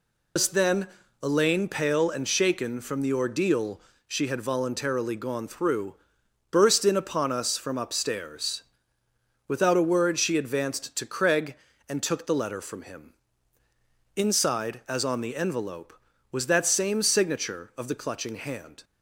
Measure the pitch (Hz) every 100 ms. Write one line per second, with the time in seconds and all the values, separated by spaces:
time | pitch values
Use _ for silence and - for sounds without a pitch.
0 | _ _ _ 165 - 190 185 190 190 -
1 | _ _ 143 147 156 175 202 - 151 151
2 | 165 139 131 - 185 175 120 120 120 139
3 | 135 131 127 110 190 131 107 101 _ _
4 | _ - 135 131 113 131 127 120 143 127
5 | 117 110 123 120 110 - 175 117 98 -
6 | _ _ _ _ _ 170 214 214 202 196
7 | 190 165 139 123 117 - 143 127 117 -
8 | - 104 80 76 - - _ _ _ _
9 | _ _ _ _ - 139 185 180 165 175
10 | 175 160 - 160 135 139 139 - - -
11 | 120 - 185 156 151 - _ _ - 143
12 | - 165 - 151 110 98 - 101 92 87
13 | 76 _ _ _ _ _ _ _ _ _
14 | _ - 208 208 156 117 113 117 - 131
15 | 131 123 117 131 180 127 101 85 82 -
16 | _ _ _ 131 123 170 170 - 190 208
17 | 208 214 180 143 - 90 87 - 123 143
18 | - 113 117 107 143 120 78 73 _ _